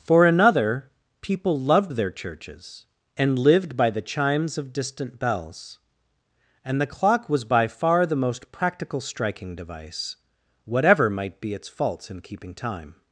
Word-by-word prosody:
For 165 Hz, +1 st, +7 dB
another, 165 Hz, -, +4 dB, 0.3 s
people 190 Hz, -5 st, -2 dB
loved 150 Hz, +6 st, +3 dB
their 110 Hz, -8 st, -2 dB
churches -, -, -13 dB, 0.3 s
and 135 Hz, -1 st, +2 dB
lived 150 Hz, +2 st, +4 dB
by 115 Hz, -, +3 dB
the 110 Hz, 0 st, -5 dB
chimes 145 Hz, +3 st, -1 dB
of 135 Hz, -4 st, -7 dB
distant 135 Hz, -2 st, -7 dB
bells; 95 Hz, -10 st, -5 dB, 0.9 s
and 130 Hz, +1 st, -3 dB
the 145 Hz, -, +2 dB
clock 205 Hz, -, +1 dB
was 145 Hz, -5 st, 0 dB
by 115 Hz, 0 st, +3 dB
far 170 Hz, +8 st, +2 dB
the 160 Hz, -2 st, -2 dB
most 125 Hz, 0 st, -3 dB
practical 180 Hz, -6 st, -4 dB
striking 100 Hz, -7 st, -6 dB
device, 85 Hz, -2 st, -9 dB, 0.5 s
whatever 130 Hz, -, +5 dB
might 100 Hz, -2 st, -7 dB
be 105 Hz, -2 st, -6 dB
its -, -, -13 dB
faults -, -, -5 dB
in 90 Hz, -2 st, -13 dB
keeping 90 Hz, -3 st, -14 dB
time. 90 Hz, -9 st, -9 dB
130 Hz, 150 wpm, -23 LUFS, 110-160 Hz, 0.9 s, For